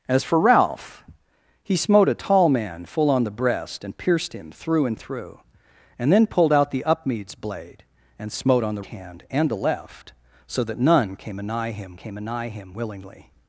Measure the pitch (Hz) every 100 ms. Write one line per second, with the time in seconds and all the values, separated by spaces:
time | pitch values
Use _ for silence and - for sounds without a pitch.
0 | - 131 - 165 202 208 90 67 - -
1 | - - _ _ _ _ - 185 - 208
2 | 175 117 - 196 170 127 104 85 87 -
3 | 151 131 110 104 127 101 82 - 98 -
4 | - 170 - 104 80 - - 160 131 110
5 | - 131 90 - _ _ _ _ _ -
6 | 123 202 220 - 160 147 143 131 156 160
7 | 139 113 98 - 107 92 85 - _ _
8 | _ - 107 - 131 127 107 104 98 98
9 | 90 85 - 139 156 101 135 104 - -
10 | - _ _ _ _ - 113 107 135 165
11 | 101 95 110 98 104 113 113 104 92 87
12 | 110 104 107 120 117 104 95 95 113 101
13 | 95 - - _